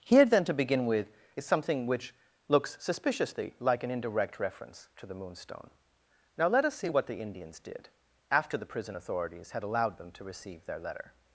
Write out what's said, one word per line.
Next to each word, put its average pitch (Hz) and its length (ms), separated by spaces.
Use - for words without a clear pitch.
Here, 269 220
then, 226 200
to 175 80
begin 131 320
with, 110 260
is 143 100
something 151 420
which 123 260
looks 143 300
suspiciously - 800
like 123 240
an 123 80
indirect 110 480
reference - 580
to - 80
the 95 100
Moonstone. - 540
Now, 160 100
let 247 180
us 294 100
see - 140
what 139 200
the 113 100
Indians 92 420
did, - 300
after 147 260
the 104 80
prison 104 300
authorities 85 560
had 110 140
allowed 110 340
them 87 140
to - 120
receive 92 420
their 82 120
letter. 82 360